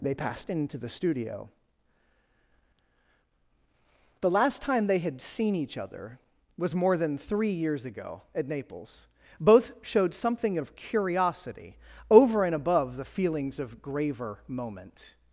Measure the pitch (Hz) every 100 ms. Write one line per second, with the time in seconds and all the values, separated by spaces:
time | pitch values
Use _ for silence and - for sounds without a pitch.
0 | 139 135 127 120 - 170 147 127 117 -
1 | 175 139 110 104 101 _ _ _ _ _
2 | _ _ _ _ _ _ _ _ _ _
3 | _ _ _ _ _ _ _ _ _ _
4 | _ _ 185 196 262 - - 247 208 190
5 | 165 131 - - 214 185 139 - 95 95
6 | 104 127 _ _ _ - 170 175 185 175
7 | 165 143 - 208 220 180 160 147 123 104
8 | 98 87 _ - 135 147 - 87 110 -
9 | - _ - - 160 233 - - - 214
10 | 180 - 240 233 220 175 135 - - 220
11 | 185 175 180 - 123 107 92 - - -
12 | - 220 262 220 185 156 143 175 131 127
13 | 135 - 180 156 135 131 127 113 139 143
14 | 147 120 113 101 - 127 120 95 92 -
15 | - _ _